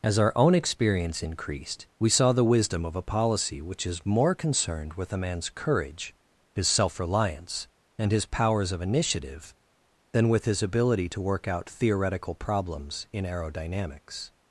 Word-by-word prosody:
As 110 Hz, -1 st, +2 dB
our 110 Hz, 0 st, +5 dB
own 170 Hz, +3 st, +7 dB
experience 100 Hz, -, +1 dB
increased, 80 Hz, -4 st, -8 dB
we 115 Hz, -, +4 dB
saw 125 Hz, +3 st, +7 dB
the 125 Hz, -2 st, +4 dB
wisdom 105 Hz, -8 st, +3 dB
of 80 Hz, +1 st, -7 dB
a 95 Hz, -, -4 dB
policy 110 Hz, -6 st, 0 dB
which 90 Hz, +5 st, -6 dB
is 85 Hz, -2 st, -5 dB
more 120 Hz, -, +3 dB
concerned 85 Hz, -, -1 dB
with 95 Hz, +1 st, -7 dB
a -, -, -2 dB
man's 90 Hz, -2 st, -4 dB
courage, -, -, -3 dB, 0.4 s
his -, -, +1 dB
self -, -, +3 dB
reliance, 90 Hz, -2 st, -2 dB, 0.3 s
and 105 Hz, -2 st, 0 dB
his 110 Hz, -4 st, +2 dB
powers 105 Hz, -3 st, +1 dB
of 90 Hz, -2 st, -5 dB
initiative, 90 Hz, -, -1 dB, 0.6 s
than 115 Hz, 0 st, +4 dB
with 110 Hz, -2 st, +3 dB
his 110 Hz, -3 st, +1 dB
ability 115 Hz, -2 st, +2 dB
to 100 Hz, -, -7 dB
work 95 Hz, +1 st, -3 dB
out 90 Hz, -3 st, -4 dB
theoretical 95 Hz, -6 st, -1 dB
problems 85 Hz, -6 st, -5 dB
in 100 Hz, -3 st, -4 dB
aerodynamics. 85 Hz, -1 st, -7 dB
95 Hz, 160 wpm, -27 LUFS, 85-110 Hz, 0.6 s, own